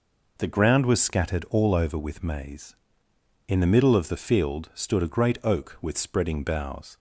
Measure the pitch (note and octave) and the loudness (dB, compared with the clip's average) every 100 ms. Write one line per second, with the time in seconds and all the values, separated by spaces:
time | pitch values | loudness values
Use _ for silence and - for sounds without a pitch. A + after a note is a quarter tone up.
0 | _ _ _ _ F#2 G2+ G#2+ C3+ B2+ A#2 | _ _ _ _ -4 2 4 4 4 2
1 | - F#2+ F2 F2+ - A2 G#2+ F2 D#2+ D#2 | 2 0 0 -2 -2 0 2 2 0 -2
2 | D2+ - F2 D2 C#2 C#2+ - _ _ _ | -6 -6 -6 -6 -10 -14 -18 _ _ _
3 | _ _ _ _ - F#2+ F2+ A2 C3+ A2 | _ _ _ _ -2 2 4 6 6 2
4 | D#2+ F2 - A2+ D2 D2 - - - G2+ | 0 -8 0 0 0 -4 -12 -14 -2 -2
5 | E2+ - A#2+ A#2+ A2+ G2+ - - D#2+ - | 0 0 -2 -2 -2 -2 -4 -10 -8 -8
6 | - G2 E2+ D#2 C#2+ D#2+ C#2 C#2 - - | -4 -2 -2 -4 -4 -4 -6 -12 -16 -20